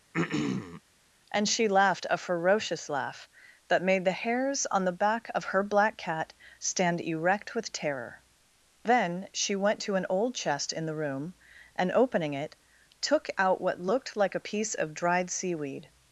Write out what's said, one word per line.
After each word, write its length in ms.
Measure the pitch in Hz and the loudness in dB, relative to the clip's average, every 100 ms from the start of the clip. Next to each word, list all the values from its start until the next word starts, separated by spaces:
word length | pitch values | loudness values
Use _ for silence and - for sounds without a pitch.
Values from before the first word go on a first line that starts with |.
| _ 160 170 151 147 131 87 85 _ _ _ _ _ | _ -4 -2 -2 -2 -2 -6 -16 _ _ _ _ _
And 180 | 208 208 | -2 0
she 180 | - 226 | 2 4
laughed 380 | 190 196 170 - | 6 6 2 0
a 100 | 175 | -2
ferocious 680 | - 175 175 214 - 165 - | 0 0 4 4 2 -6 -4
laugh, 400 | 143 123 - - - - - _ | -4 -4 -8 -18 -20 -20 -20 _
that 140 | 175 | 2
made 220 | 180 190 | 4 2
the 80 | 180 | 2
hairs 560 | 180 233 247 269 277 - | -2 -2 -2 -2 -2 -2
on 180 | 196 185 | 0 0
the 60 | |
back 360 | 175 208 226 - | 2 0 0 -2
of 120 | - - | -6 0
her 180 | 190 | 0
black 340 | 202 208 214 - | 2 4 2 0
cat 360 | - 160 - - - - | -6 -4 -4 -10 -20 -10
stand 400 | - - 175 170 | -6 0 0 0
erect 560 | - 160 170 208 - | -2 0 2 2 -2
with 160 | 226 - | -8 -6
terror. 540 | - 156 135 117 - _ _ _ _ _ _ | -4 -4 -4 -8 -14 _ _ _ _ _ _
Then 460 | 208 247 180 175 190 | 2 4 4 -2 -6
she 220 | - - | -6 -2
went 260 | 196 202 214 | 2 2 0
to 120 | - | -2
an 120 | 190 - | -2 0
old 260 | 185 247 | 0 0
chest 380 | - 165 143 - | -2 -2 -2 -2
in 120 | - | -4
the 120 | 160 156 | -4 -2
room, 380 | 151 135 156 - - - - - | -4 -4 -6 -12 -20 -20 -10 -2
and 160 | 185 | 2
opening 400 | - 254 208 151 | 4 4 2 -2
it, 240 | 139 151 - _ _ _ _ | -4 -6 -12 _ _ _ _
took 280 | - 302 - - | 0 0 0 0
out 220 | 190 185 | 2 2
what 180 | 180 - | 0 -2
looked 380 | 180 247 - 214 | 0 0 -2 0
like 180 | 190 | 0
a 60 | 175 | 0
piece 340 | - 208 214 | -4 -4 -4
of 200 | - 160 | -4 -4
dried 360 | 151 175 180 180 | 0 2 2 0
seaweed. 600 | - 185 165 143 139 - _ _ | -4 -4 -4 -6 -8 -14 _ _